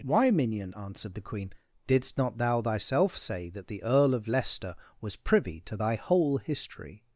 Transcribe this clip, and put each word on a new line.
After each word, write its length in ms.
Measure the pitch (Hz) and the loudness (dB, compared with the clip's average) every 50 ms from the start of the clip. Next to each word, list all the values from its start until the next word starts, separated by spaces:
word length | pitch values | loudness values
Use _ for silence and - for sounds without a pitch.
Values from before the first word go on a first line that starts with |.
| 143 | 0
"Why, 280 | 127 147 202 262 262 | 2 4 4 6 6
minion," 420 | 214 160 127 113 107 104 98 92 - | 4 4 2 2 -2 -4 -6 -8 -8
answered 400 | 104 101 98 98 - - 101 92 | -10 -10 -8 -6 -6 -6 -6 -6
the 80 | 107 | -8
Queen, 300 | 101 - 110 104 98 95 - - _ _ _ _ _ | -8 -6 -6 -6 -6 -8 -12 -16 _ _ _ _ _
"didst 300 | - 131 131 131 - - | 2 2 4 4 0 0
not 200 | - 131 123 113 | 0 -2 -2 -2
thou 240 | 113 120 120 120 120 | -2 0 2 2 2
thyself 560 | 110 117 110 110 - - 131 143 185 196 - | 0 0 0 0 0 0 2 2 2 2 0
say 320 | - - - 101 90 90 87 | -2 -2 -2 -2 -4 -6 -8
that 180 | 90 101 92 | -10 -12 -10
the 160 | - 107 95 - | -8 -10 -6 0
Earl 300 | 113 127 139 143 139 127 | 2 4 6 6 4 2
of 140 | 120 104 | 0 0
Leicester 480 | 110 117 131 - - - - - 92 87 - - - _ _ | 0 0 0 0 -2 -4 -4 -6 -8 -10 -12 -18 -20 _ _
was 140 | - 107 - | -8 -8 -8
privy 440 | - _ - 220 208 127 90 80 80 | -6 _ 2 4 4 2 0 -10 -10
to 160 | - - 135 | -8 -10 -4
thy 200 | 113 110 110 117 | -2 0 0 -2
whole 420 | 110 - - 180 185 165 143 139 | -2 0 2 4 4 4 2 0
history?" 680 | 131 - - 147 - - - - - - 73 90 - _ _ _ | 0 -2 -2 -2 -2 -4 -6 -8 -14 -14 -14 -16 -18 _ _ _